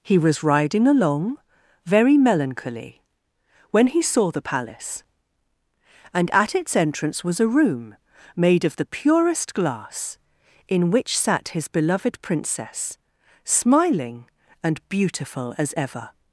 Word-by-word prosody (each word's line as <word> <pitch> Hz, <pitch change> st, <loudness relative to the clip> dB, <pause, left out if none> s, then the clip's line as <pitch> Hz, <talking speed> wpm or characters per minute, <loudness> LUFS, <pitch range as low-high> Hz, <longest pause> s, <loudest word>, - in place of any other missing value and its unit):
He 195 Hz, -, +3 dB
was 160 Hz, -3 st, +2 dB
riding 150 Hz, -, +3 dB
along, 240 Hz, -, +2 dB, 0.5 s
very 220 Hz, +10 st, +5 dB
melancholy, 135 Hz, -, 0 dB, 0.7 s
when 220 Hz, +4 st, +6 dB
he 335 Hz, +6 st, +1 dB
saw 235 Hz, -, +2 dB
the 150 Hz, -, -6 dB
palace; 120 Hz, -4 st, -7 dB, 1.1 s
and 175 Hz, 0 st, 0 dB
at 200 Hz, -, +3 dB
its 360 Hz, -8 st, -2 dB
entrance 155 Hz, -4 st, -1 dB
was 175 Hz, -1 st, -3 dB
a 225 Hz, -, +4 dB
room, 135 Hz, -, +1 dB, 0.4 s
made 175 Hz, 0 st, +3 dB
of 160 Hz, -, -2 dB
the 155 Hz, -, -4 dB
purest 330 Hz, -, +1 dB
glass, -, -, -5 dB, 0.5 s
in 175 Hz, -3 st, +1 dB
which 245 Hz, +4 st, +1 dB
sat 215 Hz, -, 0 dB
his 160 Hz, -5 st, -5 dB
beloved 185 Hz, +8 st, -1 dB
princess, -, -, -5 dB, 0.5 s
smiling 245 Hz, -, +2 dB, 0.4 s
and 160 Hz, -2 st, -3 dB
beautiful 145 Hz, -10 st, -4 dB
as 150 Hz, -3 st, -2 dB
ever. 135 Hz, -, -7 dB
175 Hz, 125 wpm, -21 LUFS, 150-240 Hz, 1.1 s, when